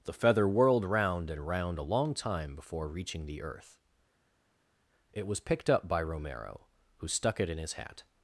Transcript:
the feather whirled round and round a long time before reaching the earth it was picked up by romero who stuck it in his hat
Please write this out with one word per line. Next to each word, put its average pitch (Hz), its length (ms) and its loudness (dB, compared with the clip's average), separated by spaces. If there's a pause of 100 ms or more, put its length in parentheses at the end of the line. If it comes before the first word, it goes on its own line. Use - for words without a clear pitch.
the 92 80 -6
feather 110 340 6
whirled 120 380 6
round 90 440 2
and 80 160 -6
round 87 320 -2
a 76 60 -4
long 127 300 0
time 82 420 -4
before 80 320 -8
reaching 80 400 -8
the 73 160 -8
earth - 340 -12 (1300)
it 101 160 -6
was 101 140 -4
picked - 280 0
up 101 200 2
by 82 120 2
romero 69 680 -6 (320)
who 87 80 -8
stuck - 300 0
it 92 120 0
in 80 80 -4
his 80 160 -6
hat - 300 -14 (200)